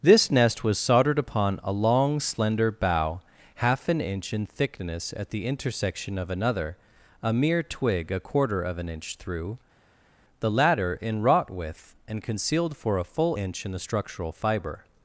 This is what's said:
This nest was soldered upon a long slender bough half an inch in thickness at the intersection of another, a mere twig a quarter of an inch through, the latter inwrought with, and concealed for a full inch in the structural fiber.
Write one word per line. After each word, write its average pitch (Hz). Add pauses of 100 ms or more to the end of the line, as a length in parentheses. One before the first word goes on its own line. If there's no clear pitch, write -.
This 196
nest 120
was 107
soldered 139
upon 101
a 98
long 123
slender 110
bough 85 (340)
half 123
an 165
inch 98
in 107
thickness 87
at 101
the 104
intersection 110
of 90
another, 92 (440)
a 113
mere 156
twig 95
a 92
quarter 113
of 87
an 87
inch 80
through, 90 (800)
the 110
latter 110
inwrought 113
with, 85 (140)
and 107
concealed 151
for 104
a 90
full 160
inch 95
in 98
the 92
structural 92
fiber. 92 (200)